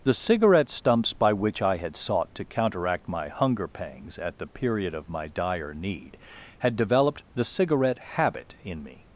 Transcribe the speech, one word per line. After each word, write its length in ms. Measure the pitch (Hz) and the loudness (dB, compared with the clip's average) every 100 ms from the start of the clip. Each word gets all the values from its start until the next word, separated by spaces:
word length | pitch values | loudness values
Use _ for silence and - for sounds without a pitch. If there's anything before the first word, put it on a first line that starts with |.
The 120 | 135 | 2
cigarette 540 | 120 - 226 214 175 139 | 2 2 4 8 6 4
stumps 440 | - 131 117 110 | 0 4 4 2
by 180 | - 107 | 2 4
which 300 | 104 107 - | 4 0 0
I 160 | 98 90 | 0 0
had 180 | 85 | -4
sought 380 | - - 98 78 | -6 -2 -2 -2
to 100 | - | -8
counteract 640 | 95 - 113 92 90 90 - | -6 0 0 0 -2 -2 -4
my 220 | 85 76 | -6 -6
hunger 380 | - 135 113 85 | 0 0 0 -4
pangs 500 | - 80 67 98 - | -8 -12 -12 -16 -8
at 220 | 87 - | -8 -8
the 80 | 82 | -12
period 480 | - 127 107 92 | -4 -2 0 -2
of 120 | 80 69 | -6 -8
my 200 | 82 78 | -8 -6
dire 480 | 92 90 90 73 | -4 -2 -4 -6
need 420 | 76 95 82 - - - - - - | -8 -6 -6 -10 -20 -20 -20 -20 -4
had 160 | 127 | -2
developed 480 | 113 107 127 143 - - | 0 2 4 4 0 -10
the 80 | 123 | -4
cigarette 560 | 120 - 175 147 131 123 | -4 0 0 2 2 -2
habit 560 | - - 143 65 - - | -6 0 0 -2 -14 -14
in 180 | 98 80 | -10 -10
me. 260 | 69 64 - | -10 -18 -20